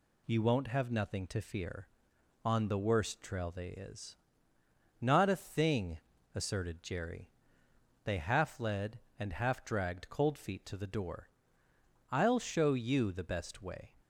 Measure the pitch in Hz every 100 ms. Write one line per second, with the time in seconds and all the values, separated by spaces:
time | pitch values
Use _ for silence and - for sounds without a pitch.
0 | _ _ - 113 110 123 127 135 120 117
1 | 101 101 92 110 - 104 85 - - _
2 | _ _ _ _ 113 113 107 101 104 113
3 | 98 - - 95 87 90 90 95 101 101
4 | - - _ _ _ _ _ _ _ _
5 | 117 151 196 190 - - 156 135 90 80
6 | _ _ _ 101 - 104 87 82 - 90
7 | 82 92 90 _ _ _ _ _ _ _
8 | - 98 76 135 156 - 113 101 104 117
9 | - - 104 85 123 127 - 110 90 90
10 | - - 147 143 - 92 - 95 98 110
11 | 87 78 - _ _ _ _ _ _ _
12 | _ 131 214 247 - - 151 131 113 139
13 | 107 90 85 87 - - 92 85 - _